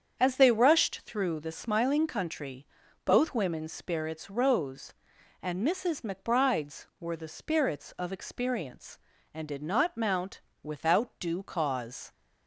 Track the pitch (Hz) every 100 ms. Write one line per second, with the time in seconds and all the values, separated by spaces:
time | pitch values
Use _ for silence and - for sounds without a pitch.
0 | _ _ 262 254 262 220 254 320 - -
1 | - 214 185 160 160 160 - 214 254 294
2 | 320 240 175 - 139 131 - _ _ _
3 | - 196 320 240 190 165 160 - - 160
4 | 156 156 - 202 269 220 139 135 - -
5 | _ _ - _ 185 180 240 370 359 311
6 | 214 190 - 240 269 190 147 - - _
7 | 170 160 160 - - 311 247 147 - -
8 | 180 160 - - 247 233 135 - - -
9 | _ _ _ 160 151 139 151 208 330 -
10 | 220 185 185 - _ _ 151 147 160 185
11 | 247 _ 175 175 - 180 151 131 117 -
12 | - _ _ _